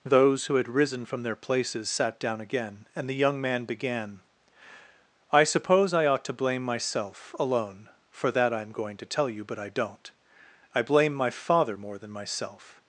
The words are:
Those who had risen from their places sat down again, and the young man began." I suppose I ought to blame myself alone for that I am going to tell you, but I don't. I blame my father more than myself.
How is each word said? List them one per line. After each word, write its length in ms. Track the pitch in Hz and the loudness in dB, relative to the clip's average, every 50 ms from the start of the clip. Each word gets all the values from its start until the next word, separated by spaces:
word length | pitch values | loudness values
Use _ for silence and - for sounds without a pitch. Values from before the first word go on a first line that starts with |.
| _ | _
Those 440 | 135 139 131 135 139 139 135 - | 6 8 8 8 8 4 2 -2
who 80 | - 143 | 0 0
had 120 | 127 123 | 0 0
risen 380 | 120 117 135 147 135 127 127 120 | 2 2 0 0 0 0 -8 -8
from 160 | - - 123 | -8 -8 -6
their 140 | 120 117 107 | -4 -6 -6
places 520 | - - - 131 131 123 - - 117 110 | -6 -2 0 0 0 0 -2 -6 -6 -6
sat 320 | - - - 135 113 110 _ | -6 -2 -2 -2 -2 -2 _
down 220 | - 117 113 110 | -4 -4 -4 -4
again, 460 | 110 104 139 127 113 104 101 104 107 _ _ | -6 -4 -4 -4 -4 -6 -10 -14 -20 _ _
and 120 | 175 139 | -8 -6
the 80 | 127 135 | -6 -2
young 240 | 135 139 143 143 135 | 0 0 0 0 -2
man 260 | 135 131 127 123 120 | -2 -2 -2 -4 -4
began." 560 | 110 117 110 135 127 120 117 107 101 101 92 _ _ _ _ _ _ _ _ - - - - - - _ _ _ _ _ _ _ _ | -6 -8 -6 -4 -4 -4 -4 -6 -8 -12 -18 _ _ _ _ _ _ _ _ -20 -20 -20 -20 -20 -20 _ _ _ _ _ _ _ _
I 120 | - 147 151 | 4 4 4
suppose 500 | 151 - 165 - - 185 190 196 185 175 | 6 2 -2 2 4 4 4 4 2 2
I 140 | 165 156 | 2 2
ought 180 | 143 135 123 - | 2 2 0 -2
to 80 | - 127 | -8 -6
blame 300 | 117 135 127 127 127 127 | -2 -2 -2 -2 -2 -4
myself 720 | 123 120 117 - - - 123 104 98 - - - - - | -4 -4 -4 -4 -4 -4 -4 -6 -6 -12 -16 -20 -16 -6
alone 500 | 269 147 131 127 120 110 101 92 98 107 - _ _ _ _ | -4 -2 0 0 0 -2 -4 -10 -16 -20 -20 _ _ _ _
for 220 | - - - 131 | -10 -2 -2 0
that 200 | 117 131 123 120 | 2 4 2 2
I 120 | 117 110 107 | 2 -2 -6
am 80 | 107 | -8
going 260 | 110 117 107 104 104 | -8 -8 -8 -8 -8
to 80 | 101 113 | -12 -10
tell 240 | - - 156 147 127 | -4 -2 0 0 -2
you, 160 | 110 104 107 | -4 -8 -10
but 140 | - 110 104 | -10 -8 -10
I 100 | 101 104 | -10 -6
don't. 400 | 101 131 117 101 - _ _ - _ _ _ _ _ - - - - _ _ _ - | -2 -2 -2 -2 -4 _ _ -20 _ _ _ _ _ -20 -20 -20 -20 _ _ _ -2
I 80 | 127 | -2
blame 320 | 117 - 143 147 151 151 143 | 0 6 6 6 6 6 2
my 160 | 139 131 120 | 0 0 -2
father 480 | - - - - 170 170 156 117 101 | -2 -4 0 2 4 4 4 2 -2
more 220 | 98 101 104 101 | -6 -8 -10 -10
than 140 | 101 110 107 | -12 -12 -12
myself. 680 | 104 104 104 - - - 117 104 101 101 - - - - _ | -10 -10 -8 -8 -6 -6 -6 -8 -8 -16 -20 -20 -20 -20 _